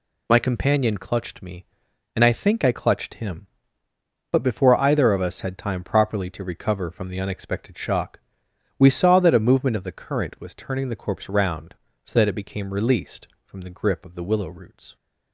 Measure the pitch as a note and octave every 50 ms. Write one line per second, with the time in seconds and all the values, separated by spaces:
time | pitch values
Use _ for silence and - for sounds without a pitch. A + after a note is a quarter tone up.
0 | _ _ _ _ _ _ A#2 A#2+ - C3 B2 - - C#3+ C#3+ C#3+ C3 A2+ G#2+ F#2+
1 | - - A#2+ A#2+ - - - - - F2+ F2 F2 - _ _ _ _ _ _ _
2 | _ _ _ A#2 A#2+ A#2+ A2+ - - G3+ A3 A3+ - C3 A#2+ - - A#2 G#2 -
3 | - - - - A#2 G2+ E2 F2 G2 _ _ _ _ _ _ _ _ _ _ _
4 | _ _ _ _ _ _ - A2+ B2+ C3 - - C#3 B2+ B2 - C3+ C#3 D3+ C#3+
5 | C3+ A2+ G2+ F#2 F#2 F2+ - - - F#2+ F#2 - - G#2 F#2+ F#2 F2 - - A2
6 | G#2+ - - G2+ F#2 F2+ - - F#2+ F#2 E2+ _ - A2 G#2+ G2 F#2 E2 - -
7 | F#2+ F#2 F#2 F#2 F#2+ G2 F#2 - - - F#2+ F2+ - - F2 - - - G2+ F2+
8 | F2+ - - _ _ _ _ _ _ _ _ _ _ _ _ _ C3+ C3+ - -
9 | - F3+ F3+ F#3 F3+ F3 C#3 A2+ G#2+ A#2+ C3 C3 C3 C3 A2 G2+ F#2 F#2 - -
10 | - - C#3+ B2 F#2 D#2+ - _ - F2 - - - - C3+ C3 C3+ B2+ A#2 -
11 | - - G2 - - - G2 G2+ G2 F#2 D#2+ D#2+ D#2+ - - _ _ _ _ _
12 | _ - - A#2+ G#2+ G#2 F#2 G#2 G2 - - G#2+ G2 G2 G2 G2+ A2 B2 C3 G#2
13 | C#3 - - - - _ _ _ _ _ - G2 F2+ F2+ F2+ - - G#2 F2+ -
14 | - F2 F2+ F2 F2 F#2 G#2+ G#2+ F#2+ E2 F2 F2 F2 - _ _ - - - _
15 | _ _ _ _ _ _